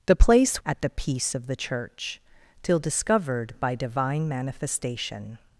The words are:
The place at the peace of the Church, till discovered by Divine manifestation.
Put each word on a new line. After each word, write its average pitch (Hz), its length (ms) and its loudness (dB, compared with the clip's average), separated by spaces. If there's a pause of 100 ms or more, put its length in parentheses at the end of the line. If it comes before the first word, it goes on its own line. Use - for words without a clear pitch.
The 185 80 8
place 240 500 6
at 147 180 -4
the 143 80 -2
peace - 440 -4
of 123 140 -8
the 131 80 -4
Church, - 680 -8 (400)
till 175 160 2
discovered 147 800 -2
by 127 140 -2
Divine 135 540 -2
manifestation. 123 1120 -8 (200)